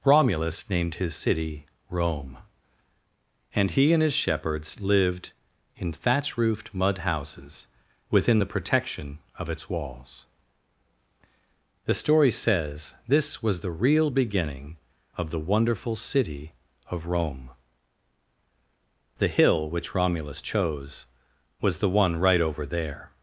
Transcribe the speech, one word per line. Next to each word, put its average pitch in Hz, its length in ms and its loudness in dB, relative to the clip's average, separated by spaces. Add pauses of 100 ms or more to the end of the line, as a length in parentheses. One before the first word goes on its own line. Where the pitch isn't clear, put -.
"Romulus 104 640 2
named 87 280 0
his 85 180 -2
city 80 540 -2 (220)
Rome, 80 500 -2 (1120)
and 98 160 2
he 139 240 2
and 160 80 2
his 151 140 0
shepherds 78 640 -4
lived 95 540 0 (420)
in 87 180 -4
thatch 135 440 -2
roofed 113 360 -2
mud 92 260 0
houses 73 680 -6 (420)
within 107 300 4
the 98 80 4
protection 80 720 -2 (160)
of 82 160 -6
its - 180 -6
walls. 67 580 -8 (1600)
"The 113 80 2
story 151 360 4
says 78 640 -2 (140)
this 147 340 0
was 101 160 2
the 85 140 -4
real 147 380 2
beginning 82 680 -2 (380)
of 80 140 -2
the 82 100 -2
wonderful 110 560 0
city 80 560 -2 (340)
of 82 200 -4
Rome. 73 440 -2 (1700)
The 95 120 2
hill 85 400 4
which 85 280 -4
Romulus 85 440 0
chose 76 680 -4 (540)
was 95 180 0
the 95 120 0
one 92 240 4
right 90 260 4
over 76 240 0
there. 78 460 -6 (120)